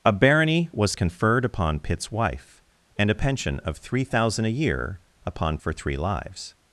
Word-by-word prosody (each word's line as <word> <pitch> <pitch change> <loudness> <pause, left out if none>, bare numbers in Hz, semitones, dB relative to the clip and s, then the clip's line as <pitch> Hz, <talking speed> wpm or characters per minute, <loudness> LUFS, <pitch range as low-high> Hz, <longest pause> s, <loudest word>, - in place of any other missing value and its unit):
A 115 - +7
barony 155 - +5
was 105 -3 +1
conferred 110 +8 +2
upon 85 -10 -1
Pitt's - - -5
wife - - -4 0.3
and 105 +1 +3
a - - +2
pension 130 - -2
of 80 -1 -5
three 125 +12 -2
thousand 115 -3 +1
a 110 - +1
year 100 - -2 0.2
upon 80 -1 -3
For - - -4
three 70 -2 -5
lives. 75 - -6
110 Hz, 170 wpm, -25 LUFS, 80-130 Hz, 0.3 s, A